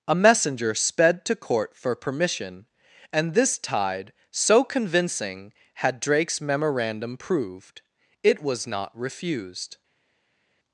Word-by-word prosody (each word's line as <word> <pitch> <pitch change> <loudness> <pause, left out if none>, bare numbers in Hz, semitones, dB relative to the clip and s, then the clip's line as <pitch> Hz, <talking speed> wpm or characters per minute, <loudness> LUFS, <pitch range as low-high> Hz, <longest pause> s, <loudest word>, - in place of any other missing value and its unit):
A 155 - +3
messenger 150 - +5
sped 165 +9 +3
to 230 - +1
Court - - -3
for - - -3
permission, 135 - -3 0.5
and 155 +1 0
this 255 +2 +4
tide, 95 +1 -3 0.2
so 225 +6 +6
convincing 175 - -2 0.2
had 130 -2 -1
Drake's 150 +5 +1
memorandum 125 -5 -2
proved, 95 - -5 0.4
it - - +4
was 125 -7 -3
not 100 +3 -7
refused. 125 - -7
145 Hz, 110 wpm, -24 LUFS, 110-175 Hz, 0.5 s, so